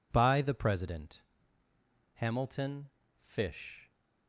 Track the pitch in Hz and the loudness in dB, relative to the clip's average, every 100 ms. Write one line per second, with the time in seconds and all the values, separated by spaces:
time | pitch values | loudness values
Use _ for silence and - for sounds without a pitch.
0 | _ 120 123 139 139 123 113 95 90 82 | _ 4 6 4 2 2 2 2 -2 -6
1 | 78 - _ _ _ _ _ _ _ _ | -10 -18 _ _ _ _ _ _ _ _
2 | _ _ 117 120 131 - 139 143 143 _ | _ _ -2 0 -2 -4 -4 -6 -12 _
3 | _ _ - - 92 - - - - _ | _ _ -8 -2 -2 -4 -16 -18 -20 _
4 | _ _ | _ _